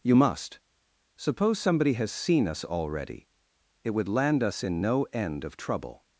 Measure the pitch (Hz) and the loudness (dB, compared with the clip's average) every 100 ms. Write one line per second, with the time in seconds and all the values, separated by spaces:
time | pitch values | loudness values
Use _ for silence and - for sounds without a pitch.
0 | 123 123 139 76 - - _ _ _ _ | 6 6 6 2 -10 -16 _ _ _ _
1 | _ _ - 131 208 220 185 165 147 120 | _ _ -4 0 0 2 2 2 2 0
2 | 110 - - 165 92 78 - 85 78 76 | -4 -4 0 2 2 -2 -4 -4 -2 -4
3 | 69 - _ _ _ _ _ _ 117 107 | -6 -12 _ _ _ _ _ _ -2 -2
4 | 95 113 143 151 110 - 98 85 104 131 | 0 0 2 2 0 -2 -2 0 0 0
5 | 139 120 95 73 78 - - 101 62 57 | -2 -4 -4 -4 -8 -10 -6 -6 -6 -16
6 | _ | _